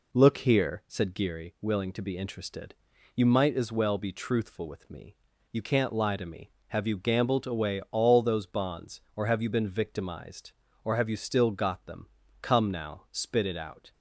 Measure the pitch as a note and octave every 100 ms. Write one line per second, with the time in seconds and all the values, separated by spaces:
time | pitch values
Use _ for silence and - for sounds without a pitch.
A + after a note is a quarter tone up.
0 | _ B2 C3+ - C3 G#2+ D#2 E2 _ -
1 | G2+ F2+ F#2+ E2 E2+ _ G#2+ G#2 F#2+ -
2 | G2 F2 F#2+ - - - F#2+ - _ _
3 | _ - A#2+ B2 D3 B2+ A2+ A2+ G#2+ G2+
4 | G2+ - - B2 - - D#2+ - _ -
5 | - _ _ _ _ A2+ - C#3 C3 A2
6 | G#2+ G2 F2 D#2 - _ _ A2 G#2 G2
7 | A#2 A#2 B2 C3+ C3 A#2 G#2+ G2 - A2+
8 | A#2 A#2+ A#2 A2 F#2+ G#2+ F#2 E2+ - -
9 | _ - G#2+ A2+ A2+ A2+ G#2+ F#2+ A2 -
10 | F#2 E2+ E2+ - - _ _ _ A2 A2+
11 | A2 G#2+ - C3 A#2+ G2 G2 F2+ - E2+
12 | - _ _ _ - A#2+ G#2+ F2 D2+ D2
13 | _ - - A#2 F#2+ E2 D#2 - - _